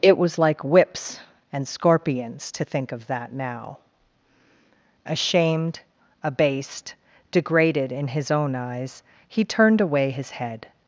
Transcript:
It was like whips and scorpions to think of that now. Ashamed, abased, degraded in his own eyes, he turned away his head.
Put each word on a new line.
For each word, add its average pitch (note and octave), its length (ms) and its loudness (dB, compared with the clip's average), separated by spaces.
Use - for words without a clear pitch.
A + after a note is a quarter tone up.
It F#3+ 160 8
was E3+ 220 0
like D#3 240 2
whips - 560 2
and C#3 140 -4
scorpions C#3 840 0
to - 100 -6
think C#3 280 -4
of A#2 160 -12
that A#2+ 240 -6
now. B2 460 -10
Ashamed, D#3+ 760 0
abased, C#3 720 -2
degraded D#3+ 600 2
in C#3 180 -4
his C#3 220 -4
own D3 240 0
eyes, B2 480 -8
he - 160 -2
turned A3 380 4
away C#3+ 300 2
his B2+ 200 -8
head. A#2 360 -10